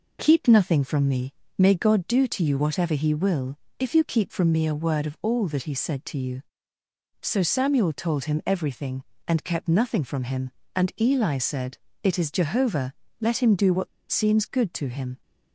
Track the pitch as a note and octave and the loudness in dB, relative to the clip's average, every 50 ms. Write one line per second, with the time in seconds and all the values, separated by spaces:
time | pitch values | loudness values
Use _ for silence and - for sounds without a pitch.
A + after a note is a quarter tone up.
0 | _ _ _ - - - D#4+ D#4+ - - A3+ G#3+ F#3 - E3 D3 C3+ - - C#3+ | _ _ _ -2 4 4 4 4 6 6 6 6 6 4 2 2 2 0 0 0
1 | C#3+ C#3 C3+ B2+ B2+ C#3 _ _ - - _ - F#3 F#3+ G3 F3 - G#3+ A3 G3 | 2 2 0 -2 -4 -6 _ _ -20 -10 _ 2 4 4 4 4 2 2 2 2
2 | E3+ - A#3 C4 C4+ A#3 - - E3+ D3 C#3 C3+ D3 D3+ D3 - F3 D#3+ D#3+ C#3 | 0 0 0 0 0 0 0 -2 0 0 2 0 0 -2 0 -2 -2 -2 0 0
3 | D3+ D3+ D3+ D3+ F3+ G3+ F3+ C#3 B2+ C3 C#3 _ - - _ _ C4 A#3+ - D#4+ | 0 0 0 0 0 0 0 -2 -2 -6 -8 _ -18 -20 _ _ -6 0 0 0
4 | D#4 - - A#3 F#3+ - - - F3 E3 D#3+ D#3+ D#3+ D#3 D3+ D3+ D#3+ E3 D#3 D3+ | 0 2 0 -2 -2 -2 -2 0 2 2 2 2 0 0 -2 -2 -2 -2 0 0
5 | D3 D3+ D3 _ - A3 A#3+ B3 G#3+ D#3+ D3+ C#3 - D#3 C#3 - - - D3 C3+ | -2 -4 -6 _ -4 -2 0 0 -2 -2 -4 -4 -4 -4 -6 -6 -4 -4 -6 -6
6 | _ - - C#3 C3 B2+ B2+ C3 - _ _ _ _ _ _ _ _ _ _ _ | _ -8 -6 -6 -4 -4 -6 -8 -12 _ _ _ _ _ _ _ _ _ _ _
7 | _ _ _ _ - - - G3+ F3+ - - B3+ C4 C#4+ C#4+ C4 G3+ E3 D3+ - | _ _ _ _ -10 -4 -2 -2 -2 -2 -2 -2 0 0 2 2 0 0 -2 -2
8 | - E3+ D3+ C#3+ - D3+ D3 D#3 - - G3 F3 E3 C#3+ B2+ - C#3+ C3 C3 C3 | -2 -2 -2 -2 -2 -2 -4 -2 0 -2 -2 -2 -2 -6 -4 -6 -8 -6 -6 -8
9 | - - - - - - E3 D#3+ _ - E3+ E3 - - E3 F#3+ B3 - - F#3 | -10 -14 -20 -14 -4 -2 -2 -2 _ -2 -4 -4 0 2 2 2 2 0 -2 -4
10 | C3+ - - C3 B2+ A#2+ C3+ C3 C3 B2+ _ - - _ _ F#3 F3+ F3+ _ - | -2 -2 -4 -4 -4 -4 -4 -4 -4 -6 _ -16 -20 _ _ -2 -2 -2 _ -2
11 | A3 B3 C#4 C4 A3+ E3 C#3 C3+ - - - C3+ B2+ B2+ - _ _ - _ _ | 0 0 2 2 0 0 0 -2 -4 -4 -4 -4 -6 -6 -8 _ _ -20 _ _
12 | - G3 - - E3 D3 - - E3 D3 E3+ B3 C4+ A#3 F3+ C#3+ B2+ C3 - - | -2 -2 0 0 -4 -2 0 -2 -2 0 0 0 0 0 0 -2 -4 -4 -8 -14
13 | - - _ _ A3+ A3+ A#3 - B3+ A#3 G#3 F3 G3+ F#3+ F3+ F#3 - _ _ _ | -20 -20 _ _ -2 -2 0 2 2 2 4 4 4 2 2 0 -2 _ _ _
14 | _ _ - - G#3+ G#3+ G#3+ A3 - _ - C4 A#3+ F3 - - D3 B2+ A#2+ C3+ | _ _ -4 -2 0 2 2 2 0 _ -2 -2 -2 -2 -2 -6 -6 -6 -4 -6
15 | C3 B2+ B2+ _ _ _ _ _ _ _ | -6 -6 -8 _ _ _ _ _ _ _